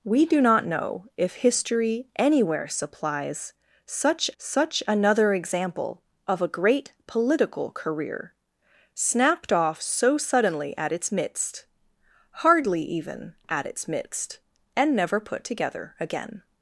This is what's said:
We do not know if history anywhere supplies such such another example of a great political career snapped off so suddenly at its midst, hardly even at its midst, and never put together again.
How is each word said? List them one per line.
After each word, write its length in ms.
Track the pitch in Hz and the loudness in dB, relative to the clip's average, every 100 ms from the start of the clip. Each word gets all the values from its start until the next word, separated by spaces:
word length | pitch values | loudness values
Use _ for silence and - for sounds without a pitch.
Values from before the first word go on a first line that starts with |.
We 220 | 202 240 | 2 2
do 160 | 320 302 | 4 6
not 240 | 247 220 | 6 4
know 400 | - 160 - 185 196 | 2 -2 -2 -8 -12
if 200 | - 180 | -4 -2
history 720 | - 247 - - 233 226 226 262 | 2 2 2 -2 0 0 -2 -6
anywhere 520 | - 262 302 180 151 - | 0 2 4 2 0 -4
supplies 840 | - 143 - 151 147 143 151 - _ _ _ | -6 -8 -6 -4 -4 -6 -8 -12 _ _ _
such 460 | - - 277 330 - - | -12 0 0 2 -4 -6
such 480 | - 269 320 - - | -4 0 0 -2 0
another 460 | 214 202 214 214 | 2 4 4 4
example 720 | 196 165 175 185 165 120 - _ _ - | 2 -2 -2 -2 -4 -6 -8 _ _ -4
of 140 | 180 | -2
a 120 | 175 | -2
great 400 | - 196 277 - _ - | 2 4 4 -2 _ -6
political 640 | 233 240 311 220 - - | -2 2 2 2 0 -8
career 640 | - - 156 143 - - _ _ _ _ _ _ | -6 -6 -4 -6 -8 -12 _ _ _ _ _ _
snapped 580 | - - 240 269 339 - | -6 -2 2 2 2 0
off 300 | 180 160 160 | 2 2 -2
so 360 | - - 240 294 | -6 0 2 2
suddenly 600 | - 254 208 156 143 - | 2 2 2 0 -6 -4
at 160 | 151 | -4
its 180 | 170 - | -4 -2
midst, 540 | 202 - - - - _ _ _ _ _ _ _ - | -2 -4 -6 -8 -10 _ _ _ _ _ _ _ 0
hardly 460 | 320 339 247 170 | 4 4 4 -2
even 500 | - 170 - - - - - | -2 -6 -6 -12 -14 -18 -6
at 160 | 156 | -4
its 220 | - - - | -4 -8 -6
midst, 520 | 151 - - - - _ _ _ | -6 -6 -10 -10 -14 _ _ _
and 200 | - 302 | 0 2
never 240 | 240 175 208 | 2 2 -2
put 240 | 214 - | -4 -10
together 520 | - 233 151 - - _ | -8 -4 -4 -6 -14 _
again. 440 | 165 156 - 196 _ _ | -6 -6 -8 -14 _ _